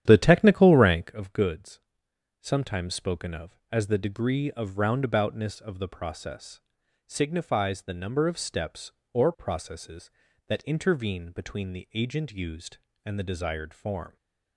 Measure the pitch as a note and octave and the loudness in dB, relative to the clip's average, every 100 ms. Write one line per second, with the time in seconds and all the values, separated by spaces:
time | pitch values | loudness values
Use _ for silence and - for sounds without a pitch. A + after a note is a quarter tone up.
0 | - A2 - F3 G#3+ - F#3+ D3 G2+ E2 | 10 8 8 8 6 8 8 10 8 4
1 | - A2 G2 - F#2 D#2+ - - _ _ | -4 -12 -8 -2 -2 -2 -14 -20 _ _
2 | _ _ _ _ - C#3 C3 F#2+ F2+ - | _ _ _ _ -4 -4 -2 -4 -4 -6
3 | G2 F2 F2+ D#2+ E2 _ _ A#2 G2+ G#2 | -4 -4 -6 -10 -14 _ _ -2 0 0
4 | G#2 G2+ A#2+ C3+ C#3+ - G#2+ F#2+ G#2 B2+ | -2 -2 -2 0 -4 -6 -6 0 0 0
5 | C3 A2 G#2 A2+ G#2+ - A2 F#2 F#2+ - | 0 0 0 -2 -8 -8 -14 -8 -8 -6
6 | E2+ - - C2+ - - _ _ _ _ | -8 -8 -12 -14 -16 -20 _ _ _ _
7 | _ - D3 F3 - A2+ G2 G2 - F2 | _ -4 -2 -2 -2 0 0 -4 -8 -10
8 | F#2+ C3 D#3+ E3+ - F#2 E2 - - _ | -4 -2 -2 -4 -6 -6 -6 -10 -20 _
9 | _ A#2+ D3 - - E2+ - E2 - E2 | _ 0 0 0 -6 -6 -8 -14 -14 -18
10 | - _ _ _ _ G#2+ - D#3 G3 D#3 | -20 _ _ _ _ -6 -4 -2 0 0
11 | A2 F#2 E2+ - - G#2 F#2+ F2+ - A2 | -2 -4 -8 -12 -10 -8 -8 -8 -8 -6
12 | A#2+ D3 - G2 F2 D#2+ - - _ _ | -4 -4 -8 -6 -8 -8 -14 -20 _ _
13 | G#2+ G2+ F#2 F2 F2 D#2+ D#2+ - G#2+ F#2+ | -10 -8 -6 -4 -4 -6 -10 -10 -8 -6
14 | - _ _ _ _ | -8 _ _ _ _